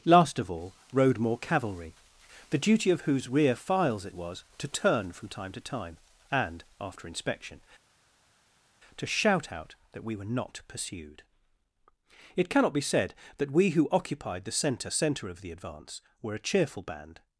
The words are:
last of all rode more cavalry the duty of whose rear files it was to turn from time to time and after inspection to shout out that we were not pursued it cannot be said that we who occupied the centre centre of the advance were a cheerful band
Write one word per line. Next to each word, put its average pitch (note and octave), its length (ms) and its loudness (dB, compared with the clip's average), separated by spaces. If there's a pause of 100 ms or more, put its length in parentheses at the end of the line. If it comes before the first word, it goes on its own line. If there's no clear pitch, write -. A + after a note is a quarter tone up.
last E3+ 340 8
of G2+ 100 -4
all F2 240 -8 (180)
rode C3 280 6
more A#2 180 0
cavalry G2 560 -2 (560)
the D#3+ 80 0
duty G#3 320 4
of E3+ 120 2
whose C3+ 280 0
rear C3+ 260 4
files C#3+ 480 0
it G2 120 -12
was F2 280 -8 (140)
to C#3+ 100 -8
turn B2 440 0
from - 180 -14
time F#2+ 220 -10
to A#2 100 -12
time E2+ 360 -8 (340)
and F2+ 320 -2 (160)
after F#2+ 280 -10
inspection - 540 -8 (1400)
to D3+ 80 -8
shout - 460 0
out D#2+ 240 -12 (160)
that - 120 -12
we A2 120 -4
were G2 100 -10
not A#2 400 -6
pursued D2+ 560 -12 (1120)
it F3 140 0
cannot A#3 240 2
be D3 80 0
said A2+ 320 0 (240)
that C#3 140 -4
we F#3 180 6
who D3+ 220 4
occupied A2 540 -4
the A2 60 -8
centre B2 380 -2
centre D3 380 -2
of F2 140 -12
the F2 100 -10
advance D#2 500 -14 (220)
were G#2+ 100 -4
a G#2+ 60 -6
cheerful - 420 0
band D#2+ 380 -14 (200)